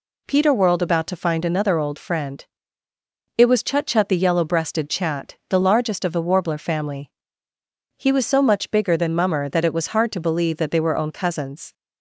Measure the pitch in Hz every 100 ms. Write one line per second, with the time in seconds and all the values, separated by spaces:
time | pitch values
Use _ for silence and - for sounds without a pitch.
0 | _ _ - 277 302 240 185 175 175 165
1 | 160 170 170 165 170 175 214 165 147 147
2 | - 170 139 135 - _ _ _ _ _
3 | _ _ _ - 240 247 - 277 - 233
4 | 196 180 180 175 160 170 156 - 147 -
5 | 170 143 - - _ 185 185 226 240 196
6 | 180 170 170 185 175 151 - 156 147 139
7 | 143 _ _ _ _ _ _ _ _ _
8 | 262 269 - 269 269 208 - 214 196 165
9 | 165 165 185 151 143 170 160 165 - 220
10 | 233 180 165 165 170 156 151 165 160 151
11 | 156 - 180 165 135 143 - _ _ _